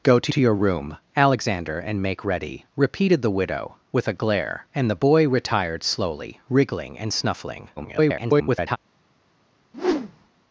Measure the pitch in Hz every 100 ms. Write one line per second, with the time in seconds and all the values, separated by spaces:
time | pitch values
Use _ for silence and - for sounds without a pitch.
0 | - 120 - 143 123 101 98 85 73 73
1 | _ - 139 131 - 92 82 78 87 104
2 | 95 95 98 90 76 65 _ - 139 -
3 | 190 165 113 95 87 73 53 - _ 127
4 | 110 95 110 101 78 50 - 147 120 98
5 | 139 156 151 123 - 110 87 82 - -
6 | 92 73 - - _ 127 131 92 67 65
7 | 107 - 113 92 - - - - 73 -
8 | 156 - 117 147 143 120 85 - _ _
9 | _ _ _ _ _ _ _ 254 359 302
10 | 208 _ _ _ _